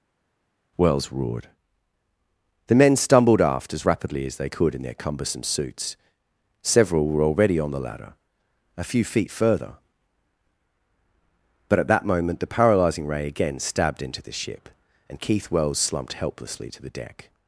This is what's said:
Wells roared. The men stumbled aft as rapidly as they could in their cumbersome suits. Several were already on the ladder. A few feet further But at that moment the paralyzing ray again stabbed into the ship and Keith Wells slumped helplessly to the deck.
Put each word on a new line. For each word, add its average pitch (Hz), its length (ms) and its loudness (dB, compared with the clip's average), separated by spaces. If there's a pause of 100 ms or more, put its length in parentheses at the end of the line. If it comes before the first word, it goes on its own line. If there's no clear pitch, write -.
(760)
Wells 73 360 2
roared. 58 360 -6 (1200)
The 113 80 4
men 139 220 8
stumbled 120 440 6
aft 67 320 0
as 80 140 -4
rapidly 76 400 -2
as 65 120 -8
they 69 120 -6
could 71 280 0
in 64 80 -10
their 62 120 -8
cumbersome 69 480 -8
suits. - 540 -8 (680)
Several 87 460 4
were 76 160 2
already 82 340 2
on 73 140 -2
the 69 80 -6
ladder. 58 340 -12 (600)
A 87 80 -8
few 120 200 0
feet - 260 -2
further 101 440 0 (1900)
But 101 100 2
at 73 100 -2
that 110 180 2
moment 87 340 -2
the - 60 -4
paralyzing 90 600 2
ray 73 220 -4
again 71 320 -4
stabbed 80 420 -2
into 65 200 -10
the - 100 -16
ship - 380 -12 (380)
and 71 120 -14
Keith 107 300 -2
Wells 76 280 0
slumped - 360 -6
helplessly - 560 -10
to - 100 -20
the 67 80 -14
deck. - 400 -14 (180)